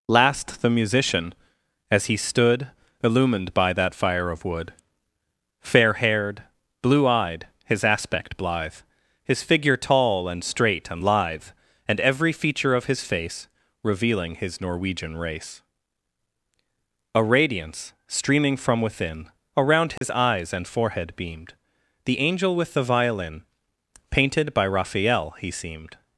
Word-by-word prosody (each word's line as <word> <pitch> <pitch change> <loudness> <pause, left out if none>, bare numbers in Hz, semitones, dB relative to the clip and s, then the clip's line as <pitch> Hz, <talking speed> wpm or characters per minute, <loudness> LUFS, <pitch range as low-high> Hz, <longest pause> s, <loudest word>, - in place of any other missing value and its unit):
Last 125 +4 +4
the 120 - +3
Musician, 115 -6 +1 0.6
as 100 -1 +3
he 110 -1 0
stood 120 +5 +2 0.3
Illumined 115 -6 +2
by 90 -1 +3
that 90 -1 0
fire 90 -1 -1
of 85 +1 -9
wood; 85 -3 -6 0.9
Fair 110 -4 +5
haired, 105 -2 0 0.4
blue 135 +2 +5
eyed, 105 -9 0 0.2
his - - -1
aspect - - 0
blithe, 85 -4 -5 0.5
His - - -1
figure 150 -5 +4
tall 120 -11 +2
and 90 0 -7
straight - - 0
and 85 +2 -9
lithe, 95 -6 0 0.4
And - - 0
every 135 +6 +3
feature 150 -4 0
of 125 -1 0
his 135 -1 -1
face 85 0 -5 0.3
Revealing 100 -5 -1
his 90 -1 -8
Norwegian 90 -3 -5
race; 80 -2 -8 1.5
A 110 - +4
radiance, 110 - +1 0.2
streaming 140 0 +2
from 125 -3 0
within, 85 -8 -5 0.3
Around 155 +3 +4
his 130 - -7
eyes 120 -9 0
and 90 -2 -4
forehead 105 -8 -3
beamed, 85 -2 -11 0.5
The 125 0 0
Angel 180 +5 +1
with 170 -2 -2
the 145 - +1
violin, 115 -10 -1 0.7
Painted 140 +2 +2
by - - +3
Raphael, 100 +4 0
he 95 - -7
seemed. 80 -2 -11
110 Hz, 130 wpm, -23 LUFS, 90-130 Hz, 1.5 s, Fair